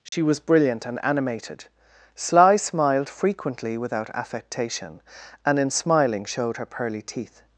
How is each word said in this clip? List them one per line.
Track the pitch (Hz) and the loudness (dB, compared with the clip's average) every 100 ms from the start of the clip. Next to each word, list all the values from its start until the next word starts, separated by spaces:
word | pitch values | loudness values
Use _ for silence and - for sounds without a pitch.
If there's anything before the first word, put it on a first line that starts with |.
She | - 170 | -6 -2
was | 156 151 | 0 0
brilliant | - 160 139 120 | 4 4 4 -2
and | 123 120 | -6 -6
animated/ | 139 143 131 113 - - - _ _ _ _ | -2 -2 -2 -6 -10 -16 -18 _ _ _ _
sly | - - 170 185 | -14 2 6 8
smiled | 208 - 170 143 135 139 | 6 0 0 2 2 -2
frequently | - 190 202 147 - 113 113 | -2 -2 -2 -8 -6 -6 -4
without | 120 113 110 | -4 -4 -4
affectation, | - 120 117 - - 117 - 87 80 _ - - - | -8 -8 -10 -8 -6 -6 -6 -10 -16 _ -20 -20 -4
and | - 143 | 0 2
in | 139 | 0
smiling | - 165 160 135 104 | -2 2 4 4 0
showed | 101 - 117 | -6 -4 -4
her | 113 117 | -4 -10
pearly | - 117 107 | -6 -6 -6
teeth. | - 131 107 _ _ | -8 -10 -10 _ _